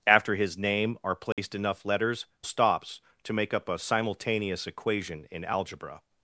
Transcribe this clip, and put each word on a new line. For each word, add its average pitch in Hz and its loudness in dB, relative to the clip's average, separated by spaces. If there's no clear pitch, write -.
After 107 6
his 95 0
name 104 0
are 95 0
placed - -6
enough 101 -2
letters 110 0
stops - 0
to 110 -6
make 107 0
up 104 -2
a 87 -2
simultaneous 107 -2
equation 90 -4
in 85 -10
algebra. 80 -6